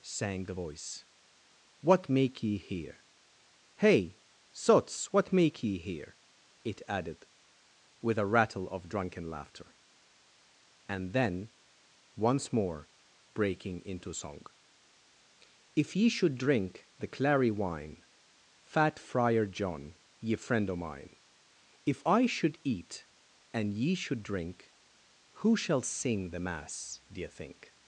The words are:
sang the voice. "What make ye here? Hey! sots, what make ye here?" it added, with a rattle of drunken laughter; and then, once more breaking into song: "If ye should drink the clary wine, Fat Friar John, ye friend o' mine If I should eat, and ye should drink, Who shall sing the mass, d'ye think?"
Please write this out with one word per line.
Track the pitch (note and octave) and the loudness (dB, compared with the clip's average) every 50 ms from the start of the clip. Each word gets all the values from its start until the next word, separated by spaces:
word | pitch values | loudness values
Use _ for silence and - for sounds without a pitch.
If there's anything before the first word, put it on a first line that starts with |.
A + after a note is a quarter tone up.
sang | - - - - - G2+ F#2+ F#2 F#2 | -14 -10 -6 -4 -4 -2 -2 -4 -6
the | F2 F2+ | -6 -6
voice. | F#2 F2+ D#2+ D2+ E2+ - - - - - _ _ _ _ _ _ _ _ _ _ _ _ _ _ _ | -6 -6 -8 -8 -10 -12 -12 -12 -14 -16 _ _ _ _ _ _ _ _ _ _ _ _ _ _ _
"What | - D#3 F#3 F#3 F#3 - | 4 4 4 4 4 2
make | C3 C3+ C3+ B2 - - | 4 4 4 2 0 -2
ye | - G#2+ G#2 | -2 -2 -2
here? | F#2+ - - G2+ F2+ D2+ C2+ - - _ _ _ _ _ _ _ _ _ _ _ _ _ _ _ | -2 -4 -6 -6 -6 -6 -10 -14 -20 _ _ _ _ _ _ _ _ _ _ _ _ _ _ _
Hey! | - G#3 G#3+ F#3 A#2+ F2+ E2 - _ _ _ _ _ _ _ _ | 4 6 6 6 6 4 0 -8 _ _ _ _ _ _ _ _
sots, | - - - A3 D3 - - - - - - | -2 4 6 6 6 6 2 -10 -10 -8 2
what | - G3+ F#3+ - F#3+ | 2 2 4 4 4
make | F#3 E3+ D3+ - - - | 4 4 4 2 0 -2
ye | G#2+ G2 F2+ | -2 -2 -2
here?" | D#2+ G#2 F2 D2 C#2+ - - _ _ _ _ _ _ _ _ _ _ | -4 -6 -8 -8 -10 -14 -18 _ _ _ _ _ _ _ _ _ _
it | A#2 F#2+ - - | -8 -8 -8 -8
added, | - G#2 F#2+ E2 E2 D#2 - - _ _ _ _ _ _ _ _ _ _ _ _ _ _ _ | -6 -6 -4 -4 -6 -12 -12 -18 _ _ _ _ _ _ _ _ _ _ _ _ _ _ _
with | - A2+ A2 | 0 0 2
a | A2 G#2 | 2 2
rattle | G2 G#2+ A#2 A2 - - G2 F#2 F2+ | 4 4 4 4 4 0 -8 -6 -6
of | F2+ F#2 F#2 | -8 -10 -8
drunken | F2 A2 G#2 F#2 F2+ - F2+ E2+ E2 | -6 -4 -4 -4 -4 -6 -8 -8 -8
laughter; | D#2+ D2+ D2 - _ - D2 - _ _ _ _ _ _ _ _ _ _ _ _ _ _ _ _ _ _ _ _ _ _ _ | -8 -10 -12 -14 _ -20 -20 -20 _ _ _ _ _ _ _ _ _ _ _ _ _ _ _ _ _ _ _ _ _ _ _
and | - G2+ F#2+ F#2 F#2 G2 | -8 -6 -6 -6 -2 0
then, | C3 B2+ G#2 F2 F2+ G2+ A#2 _ _ _ _ _ _ _ _ _ _ _ _ _ | 0 0 2 -2 -4 -8 -10 _ _ _ _ _ _ _ _ _ _ _ _ _
once | - G#2 A#2 C3 C#3 - - - | 0 2 2 2 2 -2 0 0
more | A2+ G2+ F2+ E2 D2+ D2+ _ _ _ _ _ _ _ _ _ _ | 0 0 0 -4 -6 -12 _ _ _ _ _ _ _ _ _ _
breaking | G#2+ G#2+ G2 F#2 - - G2+ F2+ F2 | 0 0 0 0 -4 -8 -10 -10 -8
into | - G2 F#2+ F2 - F#2+ E2 | -8 -10 -10 -8 -10 -10 -10
song: | - - D2+ C#2+ - - - _ _ _ _ _ _ _ _ _ _ _ _ _ _ _ _ _ _ - _ _ _ _ _ _ | -10 -10 -12 -14 -14 -18 -20 _ _ _ _ _ _ _ _ _ _ _ _ _ _ _ _ _ _ -20 _ _ _ _ _ _
"If | D3+ C#3+ - - | -2 -2 0 2
ye | F3+ A3 | 4 4
should | A#3 - - G3 E3 C3+ | 4 4 4 2 2 2
drink | A#2+ C3 C#3 C#3+ A2+ F#2+ F2+ - - - _ _ - | 2 2 2 2 2 0 -2 -8 -14 -20 _ _ -12
the | - - | -10 -10
clary | - - B2+ C#3+ D3 C3+ C3 A#2 | -4 0 2 2 4 4 4 4
wine, | G#2 G#2 G2+ F2+ E2 D2+ D2+ D2+ D#2 - - _ _ _ _ _ _ _ _ _ _ _ | 2 2 -2 -2 -4 -6 -8 -12 -14 -18 -20 _ _ _ _ _ _ _ _ _ _ _
Fat | _ - - D#3 D#3 D#3 - - | _ -2 2 2 2 2 0 -4
Friar | - - - B2+ A#2+ A#2 A#2 A2+ A2 | -18 -2 0 2 4 4 4 4 2
John, | G2 F2+ - G2+ F#2 E2 C#2+ C#2+ D2+ - _ _ _ _ _ | 0 -2 -4 -4 -4 -4 -6 -10 -14 -16 _ _ _ _ _
ye | - A2 A2 | -2 -2 -2
friend | - - - B2+ A2 G#2 F#2+ | -2 0 -2 0 0 2 0
o' | F2+ | -2
mine | F2 E2+ D#2+ C#2+ C#2 D2+ - - _ _ _ _ _ _ _ _ _ _ _ _ _ _ | -4 -6 -8 -10 -12 -16 -18 -20 _ _ _ _ _ _ _ _ _ _ _ _ _ _
If | D3 C3+ - - | -2 -2 0 2
I | D#3 F#3 A3+ B3+ | 4 4 4 4
should | A#3 - - - D#3 D#3 - _ | 2 0 0 0 0 -2 -2 _
eat, | C#3 A2+ F2 - _ - - - _ _ _ _ _ _ _ _ _ | -2 -2 -2 -6 _ -16 -16 -16 _ _ _ _ _ _ _ _ _
and | - A2+ G#2+ G#2 G2+ | -4 -2 -2 -2 -2
ye | G#2 B2 D#3+ F#3+ | 0 0 0 0
should | F3+ - - C#3 A#2 | -2 -2 -4 -6 -6
drink, | G2+ - G2+ F#2 E2 E2+ F2 - - - _ _ _ _ _ _ _ _ _ _ _ _ _ - | -4 -4 -4 -4 -4 -6 -8 -12 -20 -20 _ _ _ _ _ _ _ _ _ _ _ _ _ 0
Who | - A3 A#3 | 2 2 2
shall | - - - E3 C3 | 2 2 0 0 0
sing | A#2 - - - - C3 A2+ G2+ F#2 F2 | 0 -2 -6 -4 -2 0 0 0 -2 -4
the | D#2+ F2 | -4 -4
mass, | F2+ F2+ E2+ D#2 D2 - - - - - - - _ - | -4 -4 -4 -6 -8 -10 -12 -12 -12 -12 -14 -16 _ -16
d'ye | F#2+ F#2+ E2 | -10 -10 -10
think?" | D#2 - - D#2+ C#2 C2 _ - - _ _ _ | -10 -10 -12 -14 -14 -14 _ -20 -20 _ _ _